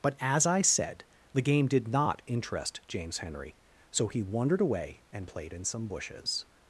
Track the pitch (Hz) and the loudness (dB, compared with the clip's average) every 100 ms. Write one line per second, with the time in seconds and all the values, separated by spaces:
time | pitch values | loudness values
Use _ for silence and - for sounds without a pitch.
0 | 143 135 131 143 170 185 - - 82 - | 0 0 2 4 4 4 4 2 0 -8
1 | - _ _ 135 127 147 135 135 113 131 | -18 _ _ 0 4 4 6 4 4 2
2 | 147 - - 120 - 85 - - - 92 | 2 0 -2 -4 -2 -4 -4 -10 -8 -8
3 | 82 - 87 73 69 - _ - _ - | -6 -8 -8 -8 -10 -14 _ -20 _ -2
4 | 113 123 98 113 131 185 185 95 73 - | 0 0 -2 0 2 2 2 0 -4 -12
5 | _ 104 90 90 78 85 95 113 110 85 | _ -10 -8 -10 -10 -8 -6 -6 -6 -6
6 | - - - - - _ | -8 -8 -6 -6 -8 _